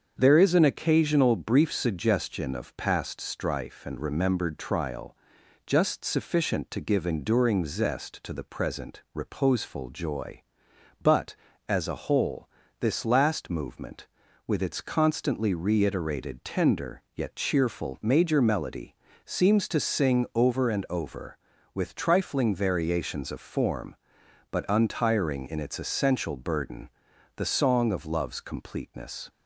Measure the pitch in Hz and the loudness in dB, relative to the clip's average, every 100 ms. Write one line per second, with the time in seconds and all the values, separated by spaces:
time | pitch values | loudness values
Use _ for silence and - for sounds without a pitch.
0 | _ - 127 151 170 175 151 - - 160 | _ 2 6 8 6 6 4 4 2 4
1 | 151 147 127 107 80 127 160 - 123 90 | 4 4 4 2 4 4 4 0 -2 0
2 | 113 98 - - 71 64 60 - 101 87 | 2 2 0 -4 -4 -4 -8 -6 0 0
3 | 80 - - - 87 71 65 - - 64 | -2 -10 -10 -4 -2 -2 -6 -10 -10 -4
4 | 73 76 92 92 85 76 - 92 69 58 | -2 0 2 2 -2 -4 -4 -2 -2 -6
5 | 58 _ _ _ _ _ - 139 196 - | -10 _ _ _ _ _ 0 0 0 -4
6 | - 139 - 170 - 90 71 - 76 98 | -4 -4 0 -2 0 -4 -4 -8 0 0
7 | 82 80 71 117 123 101 78 90 101 67 | 2 -2 0 2 2 2 -2 -2 -2 -4
8 | - - - 71 - - 82 71 64 - | -10 -14 -10 -8 -10 -4 -4 -2 -10 -14
9 | _ 78 71 - 139 127 - 76 64 - | _ -8 -8 0 2 2 -2 -8 -8 -6
10 | 82 71 65 52 _ _ _ _ _ _ | -4 -4 -8 -14 _ _ _ _ _ _
11 | 156 117 - - _ _ - 98 82 71 | 4 4 0 -18 _ _ -2 -2 -2 -6
12 | - 143 87 65 - _ _ _ 117 - | 0 2 2 -4 -14 _ _ _ -4 -2
13 | 113 123 147 156 - 82 65 - 60 - | 0 2 2 -2 -4 -4 -4 -8 -14 -14
14 | - _ _ _ - 101 90 - - - | -20 _ _ _ -4 -2 -2 -4 -4 2
15 | 156 - - - 107 87 92 110 98 95 | 2 0 -4 -2 0 0 2 2 2 0
16 | 78 71 69 62 - - 160 85 67 57 | -2 -4 -6 -10 -8 0 2 2 -2 -10
17 | _ - 73 - - 139 123 - 69 65 | _ -8 -8 -6 -2 2 0 -2 -8 -4
18 | 107 139 170 151 113 101 69 64 57 _ | 0 2 4 4 4 2 -2 -8 -12 _
19 | _ - - - 185 214 - 151 - - | _ -20 -12 2 4 4 2 -2 -2 0
20 | 135 123 120 117 127 123 123 104 - 87 | 2 4 2 2 2 2 0 -2 -2 -4
21 | 73 62 - - _ _ _ 95 92 - | -4 -10 -14 -16 _ _ _ -4 -4 -2
22 | - 185 - 139 117 92 98 90 82 87 | 2 2 2 0 0 2 0 2 2 0
23 | 80 76 67 71 - - 113 67 50 - | -2 -6 -6 -10 -6 -2 -2 -2 -8 -16
24 | _ _ _ _ _ 90 - 104 113 - | _ _ _ _ _ -4 0 2 2 2
25 | 113 113 82 69 65 78 73 - 76 - | 0 2 0 -2 -4 -6 -6 -8 -8 -2
26 | 139 131 - 69 76 78 69 58 60 _ | 0 0 -2 -6 -4 -4 -4 -10 -14 _
27 | _ _ _ - 98 - 139 123 120 87 | _ _ _ -6 -4 0 2 4 2 0
28 | 78 80 67 - - 71 - - - - | -2 -2 -2 -8 -8 -10 -8 -10 -10 -14
29 | 58 - - _ | -12 -14 -16 _